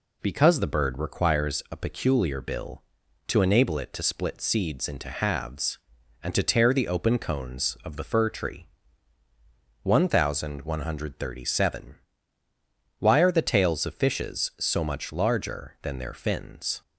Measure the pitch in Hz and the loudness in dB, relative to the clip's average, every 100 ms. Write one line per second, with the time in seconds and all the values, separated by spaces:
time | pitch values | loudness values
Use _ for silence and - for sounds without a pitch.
0 | _ _ 101 - 151 160 87 78 69 64 | _ _ -4 6 6 6 0 0 0 -2
1 | 73 - 87 76 73 71 - - 85 - | -6 0 2 2 0 -4 -8 -8 -8 -2
2 | 127 131 85 67 65 62 52 60 _ _ | 2 2 2 -2 -4 -6 -6 -12 _ _
3 | _ _ - 113 95 107 123 76 64 - | _ _ 0 4 6 4 4 0 -4 -6
4 | - - 87 - - 113 85 69 - 69 | -6 -2 -4 -4 -2 -2 -2 -4 -6 -8
5 | 67 69 107 80 58 69 - - _ _ | -8 -4 -2 -2 -6 -6 -8 -8 _ _
6 | _ _ 90 95 - 117 117 135 113 87 | _ _ -2 0 2 4 4 4 0 0
7 | 113 80 - 71 64 64 - - - 76 | 2 0 0 -4 -4 -4 -6 -6 -10 -8
8 | 76 113 110 - - - - _ _ _ | -2 0 0 -2 -8 -8 -18 _ _ _
9 | _ _ _ _ _ _ _ _ 95 117 | _ _ _ _ _ _ _ _ 2 2
10 | 180 95 73 71 76 71 76 78 76 76 | 4 2 2 -2 -6 -6 -4 -4 -2 -4
11 | 76 - 67 60 62 - 95 - - - | -6 -6 -8 -6 -6 0 0 -2 -14 -20
12 | _ _ _ _ _ _ _ _ _ _ | _ _ _ _ _ _ _ _ _ _
13 | 107 131 180 170 - 107 90 80 - - | 4 6 6 4 2 4 4 2 -4 0
14 | 131 - 52 - - _ - 92 78 71 | 0 0 -6 -6 -8 _ -4 -2 -2 -4
15 | - 80 104 117 - 50 - _ 73 67 | -6 -2 0 0 -4 -10 -12 _ -6 -6
16 | 60 - 113 82 50 53 - - _ | -8 -4 -4 -4 -6 -10 -8 -8 _